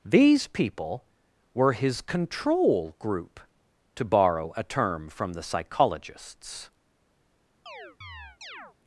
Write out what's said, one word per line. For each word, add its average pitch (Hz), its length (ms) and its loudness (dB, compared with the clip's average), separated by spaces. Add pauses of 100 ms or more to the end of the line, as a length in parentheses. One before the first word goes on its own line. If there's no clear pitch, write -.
These 269 440 6
people 101 580 -4 (480)
were 131 200 4
his 123 280 -2
"control 175 960 0
group," 92 420 -6 (540)
to - 100 -8
borrow 90 540 4
a 110 60 -6
term 85 460 -4
from 92 240 -8
the 85 100 -10
psychologists. - 1300 -4 (2250)